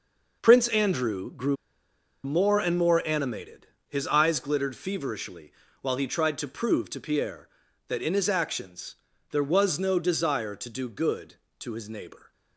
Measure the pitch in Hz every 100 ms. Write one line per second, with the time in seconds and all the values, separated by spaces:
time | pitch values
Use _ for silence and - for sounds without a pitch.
0 | _ _ _ _ - 247 240 214 208 143
1 | 120 98 101 160 131 139 _ _ _ _
2 | _ _ 139 156 202 208 180 175 170 165
3 | 165 156 135 107 87 - - _ _ 143
4 | 135 147 160 156 139 147 135 123 190 196
5 | 139 107 - 87 76 _ _ _ 131 127
6 | 139 - 156 147 139 - 233 147 104 131
7 | - 151 113 80 - _ _ _ _ 120
8 | 135 196 190 185 156 - 92 90 - -
9 | _ _ _ 147 143 185 196 147 190 185
10 | 165 151 160 135 110 101 120 113 127 107
11 | 160 101 80 - _ _ 127 113 104 110
12 | 85 - - _ _